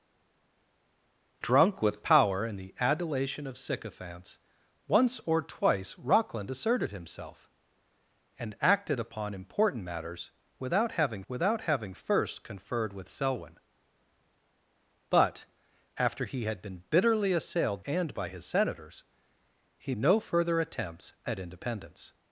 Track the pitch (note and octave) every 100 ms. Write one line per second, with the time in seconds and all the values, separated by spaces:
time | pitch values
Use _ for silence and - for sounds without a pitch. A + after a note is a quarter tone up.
0 | _ _ _ _ _ _ _ _ _ _
1 | _ _ _ _ - B2+ C3+ - G#2+ -
2 | - D#3 G#2+ F#2+ A2+ G2 F#2+ - B2+ D#3
3 | E3+ C#3 C3+ - C#3+ B2 - C#3 G#2+ -
4 | F2+ F2 - - _ _ _ _ - F3
5 | B3+ - - D#3+ - - G3 G2+ F#2 -
6 | B2+ G3+ - A2+ G2+ C3 A3+ A#3+ F#3 F#2+
7 | E2+ - D#2+ - _ _ _ _ _ _
8 | _ _ _ - A2+ - D3 G3+ - B2+
9 | A2+ - G#2 G2 F#2 - G#3 C3 F2 E2+
10 | E2 F2 - _ _ _ B2+ F3+ A#3+ -
11 | C#3 G#2 F#2+ B2+ F3+ A3+ - C3+ G2+ F#2
12 | - G3 G#2+ - - G2 - A#2+ A2 G2
13 | F2+ - C3+ A#2+ E2 - _ _ _ _
14 | _ _ _ _ _ _ _ _ _ _
15 | _ F3 G2+ - - _ _ _ _ -
16 | B2 - B2 C3 A2 G#2 G2+ F2+ - E3
17 | A#3 A3 G3+ F3 - F3 B2+ G2+ - E3
18 | - G#2+ F2+ F2+ - F3+ G#3 F2+ D#2 -
19 | _ _ _ _ _ _ _ _ - A2+
20 | C3+ G#3+ - E3+ E3+ E3 D#3 - F#2 E2
21 | - _ - G2+ F2+ F2 A#2+ A2 E2 -
22 | - _ _